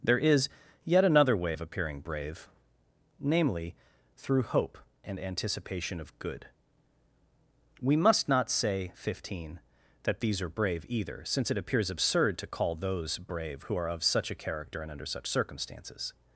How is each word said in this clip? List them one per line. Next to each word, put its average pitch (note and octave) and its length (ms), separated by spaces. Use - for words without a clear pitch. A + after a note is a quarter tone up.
There B2 140
is D3 320
yet F3+ 220
another D3 320
way E2+ 160
of D#2 100
appearing D#2+ 400
brave, D2+ 480
namely, C3+ 560
through C3 280
hope A2 340
and G2 140
anticipation F#2+ 840
of D2+ 200
good. D2 260
We C3+ 160
must G3 320
not C3 220
say F#2+ 440
fifteen F2+ 680
that G#2 160
these G#2 200
are F2+ 80
brave F2+ 400
either, F2+ 380
since - 240
it A2 80
appears G2+ 320
absurd G2+ 480
to - 80
call F2 300
those F2 440
brave D#2+ 440
who A2 120
are E2+ 140
of E2+ 140
such - 280
a G2 40
character D#2+ 480
and D#2 80
under C#2+ 160
such - 200
circumstances. - 840